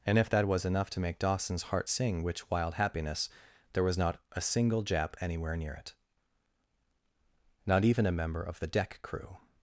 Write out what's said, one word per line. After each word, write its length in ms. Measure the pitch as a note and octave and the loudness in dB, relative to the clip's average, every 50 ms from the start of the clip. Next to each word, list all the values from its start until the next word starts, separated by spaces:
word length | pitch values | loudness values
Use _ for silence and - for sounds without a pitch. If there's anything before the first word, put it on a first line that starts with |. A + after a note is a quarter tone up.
| _ | _
And 120 | G2+ G#2 | 4 4
if 120 | A2+ A2 - | 4 4 4
that 180 | - G#2 G#2 | 4 4 4
was 180 | G2 F#2+ F2+ - | 4 2 2 2
enough 240 | F#2 F#2 F#2+ G2 - | 2 0 0 0 -2
to 80 | - F#2+ | -2 -2
make 200 | F2+ F2 E2+ _ | -2 -2 -2 _
Dawson's 440 | - F#2+ G2 F#2 - - F#2 E2+ - | 0 0 0 0 -2 -4 -4 -4 -2
heart 260 | - - F#2 - | -2 -2 -2 0
sing 360 | - - - B2+ A#2 F#2+ E2 | -2 -2 0 0 0 0 0
which 280 | E2 F2 E2+ - - _ | -2 -2 -4 -6 -6 _
wild 240 | F2 F2 E2 E2 E2 | -2 -2 -2 -2 0
happiness, 540 | - G#2 G2+ - E2+ D#2 D2+ D2+ - - - - - - - - _ _ _ | -2 -2 -2 0 -4 -4 -4 -4 -4 -6 -8 -8 -20 -20 -20 -20 _ _ _
there 100 | - F#2 | 0 2
was 160 | F#2 F#2 F2 F#2 | 2 2 2 2
not 200 | F2+ E2+ F2 - _ _ | 0 0 0 -4 _ _
a 80 | - F2+ | -8 -4
single 420 | - - - A#2+ A#2+ A#2 A2+ A2+ | -4 0 0 2 2 2 2 0
Jap 320 | G#2 - F#2+ D#2 D#2 D#2 - - | 0 0 0 0 0 -2 -4 -6
anywhere 360 | F#2 F2 E2+ E2 E2 D#2+ E2 | -6 -4 -4 -2 -2 -2 -2
near 160 | E2 D#2+ D2+ | -4 -4 -6
it. 220 | C#2 - - - - _ _ _ _ _ _ _ _ _ _ _ _ _ _ _ _ _ _ _ _ _ _ _ _ _ _ _ _ _ _ _ _ _ _ | -8 -10 -14 -18 -18 _ _ _ _ _ _ _ _ _ _ _ _ _ _ _ _ _ _ _ _ _ _ _ _ _ _ _ _ _ _ _ _ _ _
Not 180 | G2+ F#2 F#2+ G2+ | 2 4 6 6
even 220 | A#2 A#2+ - G#2+ | 4 4 4 2
a 60 | F#2+ | 2
member 300 | F2 E2+ E2 E2 D#2+ E2 | 2 0 -2 -2 -2 -4
of 180 | F2 F2 E2+ - | -6 -6 -6 -6
the 60 | - | -8
deck 340 | E2 - G#2 F#2 - - - | -2 0 -2 -2 -2 -8 -16
crew. 340 | - - - - - - F#2 - _ _ _ _ | -12 -10 -10 -10 -10 -14 -18 -20 _ _ _ _